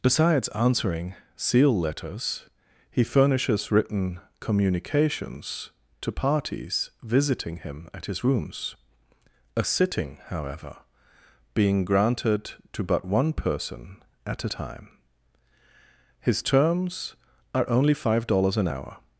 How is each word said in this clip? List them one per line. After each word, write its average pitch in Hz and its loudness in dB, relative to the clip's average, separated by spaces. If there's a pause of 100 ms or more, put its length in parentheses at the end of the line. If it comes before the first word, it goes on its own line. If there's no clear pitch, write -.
Besides 160 2
answering 95 0 (220)
seal 127 4
letters, 80 -4 (400)
he 123 2
furnishes 135 2
written 95 2 (200)
"communications" 101 -2 (320)
to 110 -4
parties - -4 (120)
visiting 120 0
him 78 -10
at 90 -12
his - -6
rooms 120 -2 (800)
a 110 0
"sitting," 85 -2 (100)
however, 73 -8 (760)
being 98 4
granted 104 2 (200)
to - -6
but 90 0
one 123 0
person 73 -6 (240)
at - -6
a 110 -4
time. - -10 (1200)
His - 0
terms 170 0 (360)
are 131 0
only 139 4
five 113 0
dollars 98 4
an 98 2
hour. 67 -6 (220)